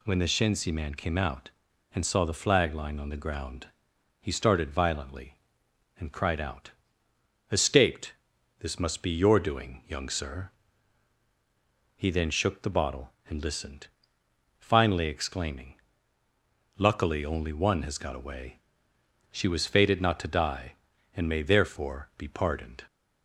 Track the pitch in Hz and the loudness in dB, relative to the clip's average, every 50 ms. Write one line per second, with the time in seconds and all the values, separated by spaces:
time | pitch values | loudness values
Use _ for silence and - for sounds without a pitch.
0 | _ - 95 90 87 85 - - 113 110 101 - - 90 80 80 76 73 73 - | _ 0 2 2 2 2 2 2 2 2 2 0 -2 -4 -2 -2 -4 -6 -8 -6
1 | - - 82 92 98 80 67 - _ - _ _ _ _ _ _ _ _ - 98 | -4 -2 0 0 0 0 -2 -6 _ -20 _ _ _ _ _ _ _ _ -6 -4
2 | 87 - - 101 87 82 - - - 107 98 92 87 80 78 78 76 73 73 73 | -4 2 2 2 2 2 -2 -4 0 4 4 4 4 2 -2 -6 -6 -6 -6 -6
3 | 73 73 76 73 76 80 73 71 67 64 64 65 - - _ _ _ _ _ _ | -6 -6 -8 -6 -6 -6 -6 -6 -8 -10 -12 -14 -16 -18 _ _ _ _ _ _
4 | _ _ _ _ _ 101 87 - - 117 101 85 80 69 73 90 87 85 80 73 | _ _ _ _ _ -6 -6 2 4 4 4 4 2 -2 0 2 2 2 0 -2
5 | 67 65 67 69 - 71 _ _ _ _ _ _ _ _ _ _ _ _ _ - | -8 -12 -14 -16 -16 -18 _ _ _ _ _ _ _ _ _ _ _ _ _ -12
6 | 90 80 - - 101 87 82 73 76 67 64 - _ - _ _ _ _ _ _ | -12 -12 -4 -2 0 0 0 -2 -4 -8 -10 -12 _ -20 _ _ _ _ _ _
7 | _ _ _ _ _ _ _ _ _ _ 110 - - - - 147 117 85 - - | _ _ _ _ _ _ _ _ _ _ 0 0 0 6 8 8 8 8 2 -6
8 | - - - _ _ _ _ _ _ _ _ _ - 82 - - 87 80 - - | -16 -18 -18 _ _ _ _ _ _ _ _ _ -8 -8 -4 -2 -2 -2 -2 -4
9 | - 92 85 82 90 104 110 98 80 80 69 65 64 65 64 65 _ - 76 67 | -4 -4 0 4 6 6 6 6 4 0 -6 -6 -10 -12 -16 -18 _ -10 -8 -8
10 | 67 64 - - 71 69 71 85 95 - _ _ _ _ _ _ _ _ _ _ | -6 -6 -6 -6 -6 -6 -8 -10 -10 -12 _ _ _ _ _ _ _ _ _ _
11 | _ _ _ _ _ _ _ _ _ _ _ _ _ _ _ _ _ _ _ _ | _ _ _ _ _ _ _ _ _ _ _ _ _ _ _ _ _ _ _ _
12 | - 98 85 90 85 80 - - - 101 - - - 104 85 90 78 69 67 67 | -2 2 2 2 0 0 0 0 0 -2 -2 -2 -8 -2 0 0 0 0 -4 -8
13 | 65 - _ _ _ - 80 76 76 78 - - - 69 69 67 - - _ _ | -12 -14 _ _ _ -8 -8 -4 -4 -4 -6 -6 -10 -12 -16 -18 -20 -20 _ _
14 | _ _ _ _ _ _ _ _ _ _ _ _ - - 113 113 113 107 95 87 | _ _ _ _ _ _ _ _ _ _ _ _ -2 4 6 6 6 6 4 2
15 | 82 78 69 - - - - 95 85 78 69 64 65 67 - _ _ _ _ _ | 0 -2 -2 -4 -8 -6 -4 -4 -4 -4 -4 -8 -14 -18 -20 _ _ _ _ _
16 | _ _ _ _ _ _ _ _ _ _ _ _ _ _ _ - 95 107 107 - | _ _ _ _ _ _ _ _ _ _ _ _ _ _ _ 2 2 2 4 4
17 | 95 85 78 76 73 73 80 80 78 78 76 73 92 104 98 80 71 69 67 - | 0 0 0 -2 -2 -2 -2 -2 -2 -4 -4 0 2 2 2 0 -2 -6 -8 -8
18 | - 73 64 65 64 67 65 64 64 65 - _ _ _ _ _ _ _ _ _ | -8 -10 -10 -10 -10 -10 -10 -10 -12 -14 -16 _ _ _ _ _ _ _ _ _
19 | _ _ _ _ _ _ - - - 98 87 80 - - - 104 101 95 98 87 | _ _ _ _ _ _ -8 -2 -2 0 0 0 -2 2 6 6 6 6 4 2
20 | 92 90 80 - - 80 - 87 80 76 67 67 64 - - _ _ _ _ _ | 2 0 0 0 -6 -2 0 0 0 0 -2 -8 -12 -16 -20 _ _ _ _ _
21 | _ _ _ 98 85 80 80 78 76 76 98 104 95 - - - 73 69 69 69 | _ _ _ -4 -2 -2 -2 -2 2 4 6 4 4 2 -2 -8 -8 -8 -8 -10
22 | 78 _ _ - 73 73 _ - 98 87 73 - - 60 60 - - _ _ _ | -14 _ _ -14 -14 -12 _ -2 0 0 0 -4 -8 -16 -18 -20 -20 _ _ _
23 | _ _ _ _ | _ _ _ _